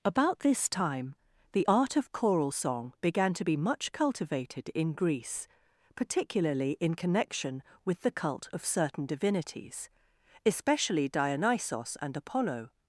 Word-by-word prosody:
About 265 - +3
this 280 -3 +4
time 140 -8 -2 0.4
the 195 -1 +2
art 255 +9 +5
of 290 - +1
choral 170 -11 +2
song 125 -2 -2
began 190 +2 +3
to 205 - -4
be 170 -6 +2
much 175 - -1
cultivated 155 - -2
in 160 0 +1
Greece, 155 - -1 0.5
particularly 165 - 0
in 165 -1 +2
connection 170 -7 -1 0.2
with 185 -1 -1
the 250 - +2
cult - - -4
of - - -8
certain 155 -5 +1
divinities, 165 +4 -3 0.6
especially 220 - +3
Dionysos 140 - 0
and 145 0 -5
Apollo. 150 - -3
170 Hz, 130 wpm, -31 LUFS, 140-220 Hz, 0.6 s, art